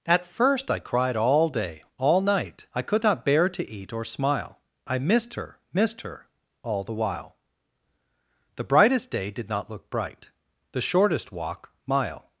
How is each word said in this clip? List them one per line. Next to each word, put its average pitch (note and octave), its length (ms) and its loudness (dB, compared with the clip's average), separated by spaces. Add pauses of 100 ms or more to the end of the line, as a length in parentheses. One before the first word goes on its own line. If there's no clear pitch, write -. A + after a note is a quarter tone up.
At F3 200 2
first - 460 0
I F#2+ 80 0
cried B2 360 0
all C#3 340 4
day, F#2 340 -4 (140)
all D#3 240 4
night; F#3+ 520 -2
I B2+ 80 -2
could G#3+ 220 0
not F3+ 220 2
bear D#3 240 4
to - 200 -6
eat G2+ 240 -10
or A2+ 100 -4
smile, C3+ 560 -2 (280)
I C3+ 100 -2
missed F3+ 380 0
her, E2 240 -8 (140)
missed G#3+ 280 0
her, E2+ 260 -12 (360)
all G#2 200 -2
the G#2+ 160 -6
while F#2+ 360 -4 (1200)
The - 80 -6
brightest G3+ 480 4
day G2+ 180 -2
did G#2 180 -8
not G#2 220 -4
look G#2+ 220 -10
bright, - 400 -6 (400)
The B2+ 100 -2
shortest F#3 500 2
walk E2+ 440 -8 (100)
mile. B2+ 400 -2 (160)